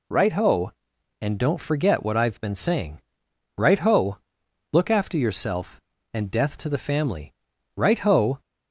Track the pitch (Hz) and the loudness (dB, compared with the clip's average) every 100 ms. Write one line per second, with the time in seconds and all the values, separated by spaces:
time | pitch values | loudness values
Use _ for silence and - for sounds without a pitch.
0 | _ 104 202 165 220 92 92 _ _ _ | _ 0 2 2 2 2 -2 _ _ _
1 | _ _ 107 101 123 175 - 151 185 143 | _ _ -4 0 0 -2 -4 0 2 2
2 | 107 110 120 - 104 101 - 170 78 73 | 0 0 0 -2 -6 -4 -2 -2 -4 -12
3 | _ _ _ _ _ - 117 196 185 190 | _ _ _ _ _ 0 2 4 4 2
4 | 98 101 _ _ _ _ _ 165 180 214 | 0 -6 _ _ _ _ _ 0 2 0
5 | - 165 120 - 113 90 92 - _ _ | 0 -2 -2 -2 -4 -4 -6 -18 _ _
6 | _ 113 101 110 147 - 151 143 - 143 | _ -6 -2 0 0 -2 -6 -4 -2 -2
7 | 151 80 73 _ _ _ _ - 135 226 | -2 -4 -10 _ _ _ _ -2 0 2
8 | 214 151 110 135 _ _ _ | 2 2 2 -2 _ _ _